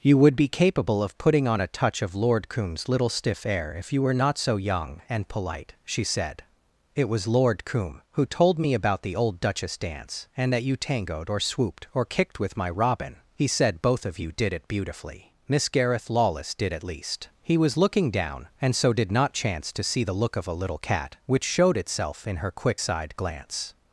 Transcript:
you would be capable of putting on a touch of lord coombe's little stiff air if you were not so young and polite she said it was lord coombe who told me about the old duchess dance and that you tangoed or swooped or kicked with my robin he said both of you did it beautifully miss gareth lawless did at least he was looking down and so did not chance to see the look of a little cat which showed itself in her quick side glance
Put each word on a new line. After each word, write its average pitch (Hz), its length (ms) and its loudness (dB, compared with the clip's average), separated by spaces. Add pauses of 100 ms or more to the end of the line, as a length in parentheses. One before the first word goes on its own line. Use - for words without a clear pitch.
you 139 140 10
would 139 180 10
be 139 120 4
capable 104 560 2
of 98 160 -4
putting 147 280 4
on 113 140 2
a 92 60 0
touch - 340 0
of 92 140 -4
lord 113 340 2
coombe's 92 400 -4
little 123 200 2
stiff - 360 -4
air 85 280 -2
if 87 200 -8
you 139 80 2
were 131 140 2
not 135 240 0
so 120 160 0
young 90 520 -4
and 113 200 -4
polite 82 480 -8 (100)
she - 180 -4
said - 380 -4 (540)
it 139 120 2
was 104 200 -2
lord 117 380 2
coombe 87 360 -4 (120)
who 143 120 2
told 175 320 4
me 151 160 0
about 98 300 0
the 92 120 -4
old 107 240 0
duchess 95 380 -4
dance 76 580 -10
and 127 160 0
that 120 120 0
you 135 120 0
tangoed 90 540 -4
or 104 100 -2
swooped - 540 -2
or 127 100 0
kicked - 360 -2
with - 180 -4
my 92 100 -2
robin 117 500 -2 (180)
he 147 100 0
said 107 380 0
both 123 240 2
of 87 100 -8
you 80 140 -6
did 101 220 0
it 82 140 -10
beautifully - 680 -8 (140)
miss 139 220 0
gareth 123 400 0
lawless 107 460 0
did 92 180 -2
at 80 100 -8
least - 460 -8 (100)
he 165 180 0
was 156 200 2
looking 185 320 4
down 78 380 -4 (120)
and 131 160 2
so 123 180 4
did 104 180 0
not 127 220 2
chance 87 380 -4
to - 120 -6
see 127 200 0
the 98 140 -2
look 113 180 -2
of 98 120 -4
a 85 120 -4
little 87 200 -4
cat 78 380 -4 (100)
which 131 160 2
showed 175 340 2
itself 85 500 -4
in 98 100 -4
her 92 120 -4
quick - 320 -2
side 80 380 -4
glance - 580 -6 (180)